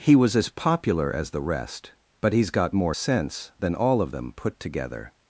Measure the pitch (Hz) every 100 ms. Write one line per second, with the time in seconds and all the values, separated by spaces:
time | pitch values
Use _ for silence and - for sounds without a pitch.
0 | - 143 123 110 - - 160 165 - 85
1 | 71 69 78 73 76 76 57 - - _
2 | _ _ 110 113 104 107 87 98 87 73
3 | - 123 71 - - _ 90 87 123 123
4 | 76 67 62 - 110 - - 71 62 58
5 | 58 _